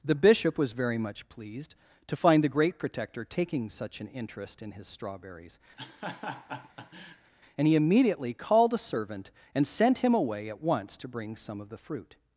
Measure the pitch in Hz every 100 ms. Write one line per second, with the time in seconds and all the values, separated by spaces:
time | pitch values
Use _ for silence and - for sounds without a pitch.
0 | 143 147 190 226 165 151 135 117 123 113
1 | 107 104 - - 107 113 156 - _ _
2 | - 147 175 156 147 143 160 - 139 -
3 | 110 120 113 - 175 123 110 - 110 -
4 | 104 131 110 - 101 - 107 92 98 -
5 | 107 98 95 87 87 - _ - 127 -
6 | 190 - 202 - - 143 - - - -
7 | - - _ _ _ - 151 156 156 214
8 | 254 175 123 120 - 220 233 240 - 127
9 | 104 101 - _ _ 139 143 - 226 247
10 | 254 233 135 104 107 104 156 135 101 -
11 | 131 120 107 110 - 104 104 110 - 143
12 | 80 - _